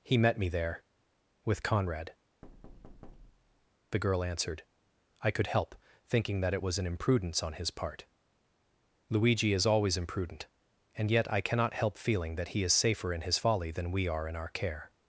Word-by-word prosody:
"He 130 - +3
met 115 +1 +5
me 95 -4 -1
there, 85 -1 -3 0.6
with - - 0
Conrad," 85 -7 -1 1.8
the - - 0
girl 95 -2 +1
answered. 85 -2 -3 0.6
"I - - +2
could - - -1
help - - -1 0.3
thinking 105 -5 0
that 90 +1 0
it 95 - -1
was 95 0 -1
an 95 - -2
imprudence 85 -1 +1
on 80 -2 -5
his 80 +1 -2
part." - - -8 1.0
"Luigi 110 -1 +4
is 95 -2 +3
always 105 -4 +4
imprudent; 90 0 -6 0.5
and 110 0 -1
yet 115 0 +3
I 100 -2 +2
cannot 115 +3 +1
help 110 -4 -1
feeling 85 -9 -1
that 85 0 -5
he 105 0 -1
is 90 -1 +6
safer 95 -2 +4
in 85 - -5
his 90 -1 +3
folly 100 -6 +1
than 85 +1 -5
we 95 -1 0
are 80 -1 -3
in 80 - -7
our 80 0 -7
care. - - -5
95 Hz, 175 wpm, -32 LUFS, 85-110 Hz, 1.8 s, is